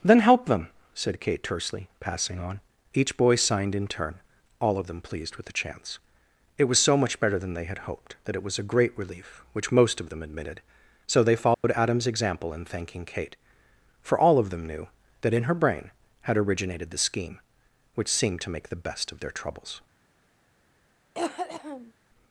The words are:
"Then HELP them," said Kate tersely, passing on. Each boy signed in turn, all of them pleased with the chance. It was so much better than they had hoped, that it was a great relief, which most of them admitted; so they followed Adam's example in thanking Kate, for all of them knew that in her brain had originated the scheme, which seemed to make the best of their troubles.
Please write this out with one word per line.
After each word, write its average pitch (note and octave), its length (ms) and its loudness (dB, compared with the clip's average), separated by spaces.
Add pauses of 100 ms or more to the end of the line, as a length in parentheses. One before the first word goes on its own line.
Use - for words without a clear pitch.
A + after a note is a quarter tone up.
"Then A3+ 180 8
HELP B3 260 6
them," F2+ 220 0 (260)
said G2 240 -4
Kate F2 240 -4
tersely, F#2 560 -8
passing F2+ 400 -6
on. F#2 220 -8 (340)
Each C3 200 0
boy B2 200 6
signed G2+ 400 0
in G2+ 120 -2
turn, E2+ 320 -6 (400)
all G#2 200 2
of F2+ 100 -4
them F2 140 -10
pleased D#2+ 340 -10
with - 120 -16
the - 60 -18
chance. - 460 -8 (580)
It C#3+ 80 4
was B2 140 2
so C#3+ 180 6
much C3 220 0
better G2+ 180 2
than F#2 160 -4
they E2+ 120 -6
had F#2 140 -8
hoped, - 440 -12
that G2+ 120 -6
it F#2 80 -6
was G2 140 -6
a A2 60 -6
great A#2 340 2
relief, F2+ 440 -12 (100)
which - 220 -4
most B2 260 6
of E2+ 100 -10
them D#2+ 140 -10
admitted; D#2 380 -10 (440)
so - 160 4
they A#2 140 6
followed A#2 380 2
Adam's A#2 340 2
example G2+ 460 -2
in E2 100 -10
thanking E2+ 420 -10
Kate, - 300 -8 (680)
for - 160 0
all D#3+ 220 6
of G2 120 0
them E2 160 -8
knew D#2 200 -8 (340)
that A2+ 120 2
in A#2 100 2
her D#3 120 0
brain C3 360 0 (300)
had A2+ 160 0
originated F#2 540 -2
the F#2 60 -8
scheme, F2+ 440 -6 (540)
which - 180 -2
seemed F#2 260 0
to - 120 -8
make D#2 180 -8
the F2 140 -10
best - 280 -8
of D2 80 -18
their C#2 140 -10
troubles. - 480 -10 (2500)